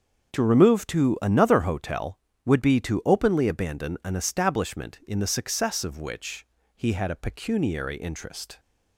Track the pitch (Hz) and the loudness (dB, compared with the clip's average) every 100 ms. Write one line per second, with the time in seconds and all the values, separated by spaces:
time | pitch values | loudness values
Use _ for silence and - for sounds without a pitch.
0 | _ _ _ - 113 117 208 220 - 170 | _ _ _ 0 4 8 8 6 0 0
1 | 131 - 101 110 233 175 87 78 - 71 | 2 2 2 4 6 4 2 -4 -6 -6
2 | 69 - _ _ - 135 139 127 - 104 | -8 -12 _ _ 0 2 4 2 0 -2
3 | - 196 226 170 120 80 87 71 73 - | 2 2 4 2 0 -2 -6 -6 -8 -8
4 | 95 92 - - 185 123 92 78 58 - | -6 -6 -4 -2 -2 0 -4 -6 -12 -14
5 | - 101 98 - - - 226 - 82 73 | -8 -4 -2 -4 -6 -4 -4 -4 -8 -8
6 | 73 60 - - _ _ _ _ 120 98 | -10 -10 -12 -14 _ _ _ _ -4 -2
7 | 95 - - - - 226 131 78 67 73 | -4 -6 -8 -8 -4 -2 -2 -2 -6 -8
8 | 87 78 - - - - _ _ _ | -8 -10 -14 -16 -18 -20 _ _ _